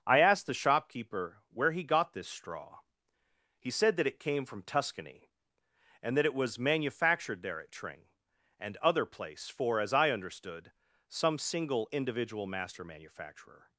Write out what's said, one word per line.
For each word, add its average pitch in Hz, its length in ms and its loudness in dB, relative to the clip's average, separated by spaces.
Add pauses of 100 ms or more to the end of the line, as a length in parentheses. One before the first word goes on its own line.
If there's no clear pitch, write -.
I 127 140 8
asked 185 280 6
the 139 60 -2
shopkeeper 107 840 0 (100)
where 139 220 0
he 170 120 -4
got 156 300 2
this 90 140 -8
straw: 80 520 -12 (800)
he 131 100 -8
said, 214 280 2
that 151 100 2
it 135 120 -4
came 143 260 -2
from 104 180 -12
Tuscany; 80 680 -4 (720)
and 123 160 0
that 147 80 4
it 147 80 2
was 127 240 -2
manufactured 147 840 0
there 85 180 -6
at 71 100 -20
Tring, 76 340 -14 (540)
and 101 180 -10
other 160 280 2
place, - 440 -10
for, 117 300 0
as 104 140 0
I 151 160 4
understood, 92 640 -8 (360)
some 160 300 0
single 139 540 -2
individual 117 540 -2
master 92 380 -6
manufacturer. 78 840 -16 (100)